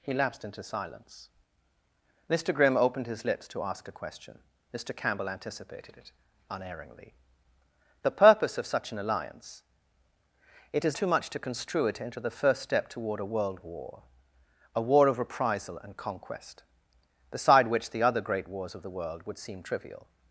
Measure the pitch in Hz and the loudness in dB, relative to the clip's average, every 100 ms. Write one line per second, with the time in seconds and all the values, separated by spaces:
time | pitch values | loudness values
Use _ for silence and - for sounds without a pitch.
0 | - 131 131 - 104 98 - 107 90 57 | -4 -2 -2 -2 -12 -10 -8 -8 -8 -12
1 | - - - _ _ _ _ _ _ _ | -18 -20 -20 _ _ _ _ _ _ _
2 | _ _ _ 165 175 147 139 127 127 135 | _ _ _ 0 0 4 6 6 4 2
3 | 117 110 120 - - 104 95 90 - - | -6 -4 -2 -4 -4 -6 -6 -6 -10 -10
4 | 78 - - - _ _ _ 120 - - | -12 -12 -18 -20 _ _ _ -10 -8 -4
5 | 120 98 98 95 113 - 95 - - - | -4 -2 -4 -6 -10 -12 -14 -16 -16 -20
6 | - _ _ _ _ 190 92 82 - - | -20 _ _ _ _ -10 -8 -10 -14 -18
7 | - _ _ _ _ _ _ _ _ _ | -20 _ _ _ _ _ _ _ _ _
8 | 156 - 208 214 143 - - - - 107 | -2 10 10 10 2 -4 -4 -4 -4 -6
9 | 104 101 69 - - - _ _ _ _ | -2 -2 -2 -14 -20 -20 _ _ _ _
10 | _ _ _ _ _ - - 147 160 135 | _ _ _ _ _ -20 -6 -2 -2 0
11 | 185 170 - 147 - 120 - 170 113 - | 2 2 0 -8 -6 -8 -4 0 0 -2
12 | 120 120 117 - 143 127 - 120 - - | -8 -6 -6 2 2 2 0 -2 -2 -6
13 | 110 104 101 110 101 92 82 82 64 - | -4 -4 -2 -2 -2 -4 -12 -12 -12 -14
14 | - - _ _ _ _ _ 117 117 143 | -20 -20 _ _ _ _ _ -4 6 8
15 | 139 120 120 - 123 101 - 85 104 - | 8 6 -4 -2 0 0 -4 -12 -14 -10
16 | - 95 - - - - _ _ _ _ | -8 -10 -10 -12 -12 -20 _ _ _ _
17 | _ _ _ 123 - 135 117 113 - 113 | _ _ _ 0 8 8 8 0 -2 2
18 | 120 117 98 98 87 95 90 95 95 90 | 2 2 -2 -2 -2 -8 -8 -10 -10 -6
19 | 82 85 95 101 - 95 - 107 - 50 | -6 -8 -10 -12 -12 -12 -6 -8 -8 -16
20 | - _ _ | -18 _ _